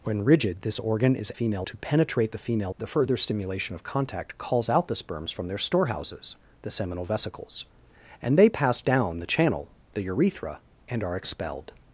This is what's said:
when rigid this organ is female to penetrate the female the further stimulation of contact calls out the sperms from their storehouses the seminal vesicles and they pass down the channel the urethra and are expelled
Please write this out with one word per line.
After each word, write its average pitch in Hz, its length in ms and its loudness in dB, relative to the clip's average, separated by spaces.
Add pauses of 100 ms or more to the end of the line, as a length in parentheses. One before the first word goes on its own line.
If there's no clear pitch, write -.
when 104 220 -2
rigid 113 380 4
this - 160 0
organ 110 360 4
is 104 160 0
female 104 360 -2
to - 160 -6
penetrate 147 540 0
the - 80 -10
female 104 400 -2
the 110 80 -6
further 131 280 2
stimulation 95 600 -2
of 80 80 -12
contact 131 560 -4
calls 120 320 0
out 160 160 2
the 117 80 -4
sperms 82 360 -4
from 90 180 -6
their 98 100 -6
storehouses - 760 -2 (280)
the 104 80 -2
seminal 90 340 0
vesicles - 640 -4 (520)
and 135 200 2
they 214 100 8
pass 139 320 2
down 110 380 2
the 85 80 -8
channel 87 420 0 (280)
the 104 80 -2
urethra 95 580 -2 (260)
and 113 160 -4
are 90 140 -4
expelled 76 560 -2 (220)